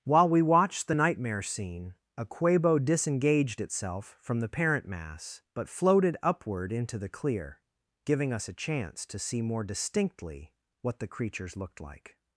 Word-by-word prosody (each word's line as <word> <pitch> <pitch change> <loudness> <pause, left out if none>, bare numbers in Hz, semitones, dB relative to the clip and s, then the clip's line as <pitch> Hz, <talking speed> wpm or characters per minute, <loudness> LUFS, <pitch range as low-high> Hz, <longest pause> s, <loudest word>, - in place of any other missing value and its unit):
While 160 +6 +7
we 165 0 +6
watched 165 +4 +4
the 160 - +1
nightmare 125 -10 +1
scene, 90 -2 -7 0.2
a 115 - -6
Quabo 170 -1 +3
disengaged 145 -6 +2
itself 95 -1 -6
from 120 -1 -3
the 115 - -2
parent 155 +3 +1
mass 80 -4 -11
but - - -6
floated 185 -1 +4
upward 105 - -2
into 115 -1 -4
the 100 - -7
clear, 95 - -5 0.4
giving 145 -2 +1
us 110 -4 -4
a 95 - -11
chance 140 - -5
to 105 - -10
see 120 +4 -3
more 115 -1 -3
distinctly 100 - -4 0.3
what 120 -1 -4
the 110 - -7
creatures 100 -6 -7
looked 95 -1 -11
like. 70 -4 -17
120 Hz, 160 wpm, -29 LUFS, 95-155 Hz, 0.4 s, While